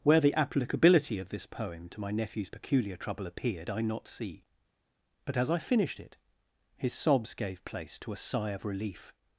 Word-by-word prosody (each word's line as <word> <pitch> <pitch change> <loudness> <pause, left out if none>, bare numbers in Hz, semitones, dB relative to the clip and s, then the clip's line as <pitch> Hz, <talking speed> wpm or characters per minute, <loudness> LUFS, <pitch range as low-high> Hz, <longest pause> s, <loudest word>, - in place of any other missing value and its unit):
Where 155 +2 +9
the 145 -2 +5
applicability 150 - +5
of 95 -1 -8
this 100 -2 -6
poem 85 -7 -7
to 105 - -14
my 100 -1 -4
nephew's 105 -2 -3
peculiar 115 - 0
trouble 100 +2 -5
appeared, 90 -1 -4
I 110 - -2
not 110 0 -2
see, - - -6 0.8
but 140 - -4
as 125 +4 +2
I 170 - +3
finished 205 - +2
it, - - -16 0.6
his 125 - -2
sobs 135 -8 +3
gave 95 -5 -5
place - - -7
to - - -7
a - - -6
sigh 105 0 -1
of 100 - -7
relief. 100 -1 -5
110 Hz, 185 wpm, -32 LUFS, 100-140 Hz, 0.8 s, Where